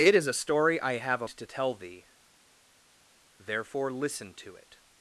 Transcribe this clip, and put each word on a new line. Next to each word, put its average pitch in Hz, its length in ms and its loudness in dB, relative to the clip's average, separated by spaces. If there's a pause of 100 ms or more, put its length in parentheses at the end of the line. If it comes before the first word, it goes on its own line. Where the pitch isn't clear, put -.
It 190 140 8
is 170 100 6
a 131 80 0
story 156 480 2
I 127 160 0
have 123 240 -2
a 117 60 -6
to - 180 -12
tell 131 280 -2
thee, 90 320 -14 (1300)
therefore 110 540 -4
listen 127 400 -6 (120)
to 92 100 -16
it." - 240 -20 (220)